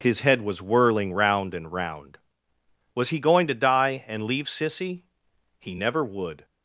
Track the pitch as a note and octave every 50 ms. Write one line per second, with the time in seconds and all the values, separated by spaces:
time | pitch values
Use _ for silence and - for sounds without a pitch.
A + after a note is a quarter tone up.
0 | - B2 A2 - - C#3+ C3+ A#2+ G#2 G#2 F#2+ F2 F#2+ F#2+ A2+ A#2+ B2 A#2+ A2 G#2+
1 | G2+ F#2+ F2+ G2 G#2 G2+ G#2 G2+ F#2+ F#2 E2+ E2+ D#2+ D#2+ E2+ F#2 F2+ E2 D#2 D2+
2 | D2 C#2 C#2 _ _ _ _ _ _ _ _ _ _ _ _ _ _ _ _ B2
3 | B2 - E3 D3+ B2+ D#3 E3+ F3+ F3 D3 B2+ A2 C3+ C3 C3 C3 C3+ C3+ C3+ B2
4 | - A#2 A2 G#2+ G#2+ A2 B2+ C#3 C#3+ - - - D#3 D#3 D#3 - F#3 F#3 F#3 F3+
5 | _ _ _ _ _ _ _ _ _ _ _ _ _ G2+ F#2 F2+ G2+ A#2 B2+ D#3+
6 | D3 A2 F#2+ G2 F#2 E2+ D#2 C#2+ _ _ _ _